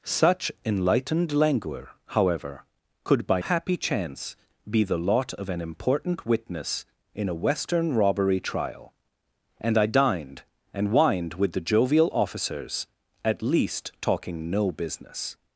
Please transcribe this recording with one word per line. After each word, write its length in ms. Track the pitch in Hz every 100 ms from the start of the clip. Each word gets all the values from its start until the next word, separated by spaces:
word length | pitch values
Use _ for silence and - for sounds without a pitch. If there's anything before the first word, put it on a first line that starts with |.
Such 480 | - - 165 180 - -
enlightened 640 | 110 98 90 113 131 160 165
languor, 580 | 147 151 131 85 67 - - -
however, 580 | 110 95 82 73 69 _ _ _ _
could 240 | - 127 101
by 140 | 92
happy 380 | - 170 - 180
chance 580 | - 120 80 67 - - _ _ -
be 140 | 110
the 140 | 98 85
lot 360 | 90 113 127
of 160 | - 98
an 120 | 87
important 640 | 82 80 - 139 180 175
witness 600 | 113 113 - 85 71 - - _ _
in 140 | - 101
a 60 |
Western 600 | 85 104 147 - 170 165
robbery 440 | 120 98 95 98 95
trial, 540 | - 92 69 58 58 _ _ _ _ _ _ _
and 180 | 117 110
I 100 | 107
dined 560 | 127 135 92 71 67 - _ _
and 180 | - 101
wined 440 | 120 151 95 85
with 180 | 92 98
the 80 | 92
jovial 500 | 85 107 127 156 165
officers, 760 | 120 101 - - 73 64 - - _ _ _
at 160 | 113 107
least 520 | 117 165 101 - - _
talking 500 | - 92 - 85 80
no 200 | 98 101
business. 680 | 85 82 - - - - - _